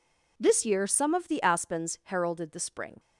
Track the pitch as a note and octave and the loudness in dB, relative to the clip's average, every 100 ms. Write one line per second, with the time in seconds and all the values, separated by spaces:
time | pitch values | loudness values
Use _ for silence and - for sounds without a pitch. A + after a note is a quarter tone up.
0 | _ _ _ _ C#4 A4+ A3+ F#3+ G3 - | _ _ _ _ 2 4 2 0 2 0
1 | D4 F4+ F4 D4+ F#3 F3 - E3 E3 - | 2 0 -2 0 2 2 -2 -4 -4 -8
2 | - F#3 F3 E3+ D#3+ F3 - - F2+ - | -6 -2 -2 -4 -10 -8 -10 -8 -12 -14
3 | _ | _